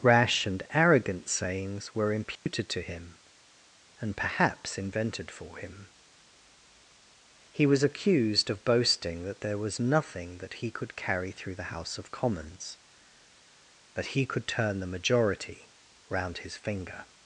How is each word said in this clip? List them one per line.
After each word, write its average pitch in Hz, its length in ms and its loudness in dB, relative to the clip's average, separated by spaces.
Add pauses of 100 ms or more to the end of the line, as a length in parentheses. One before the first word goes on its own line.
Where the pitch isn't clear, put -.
Rash 120 440 6
and 92 160 -2 (100)
arrogant 139 560 4
sayings 95 640 -4
were 107 180 2
imputed - 580 -4
to 92 120 -4
him, 87 360 -12 (840)
and 104 180 -4
perhaps - 600 0
invented 98 520 -4
for 82 280 -14
him. 95 320 -14 (1600)
He 151 140 4
was 139 180 6
accused 139 680 2
of 107 160 -4
boasting 113 600 2
that 98 160 -6
there 104 160 -2
was 104 220 -4
nothing 107 600 0
that 95 160 -12
he 113 160 -6
could - 240 -8
carry 92 360 -2
through 95 240 -10
the 90 80 -10
House 85 340 -8
of 104 120 -14
Commons, 87 680 -4 (1160)
that - 140 -4
he 135 180 -2
could - 220 -4
turn 104 320 0
the 92 80 -6
majority 98 840 0 (400)
round 92 300 -4
his - 180 -12
finger. 95 480 -8 (200)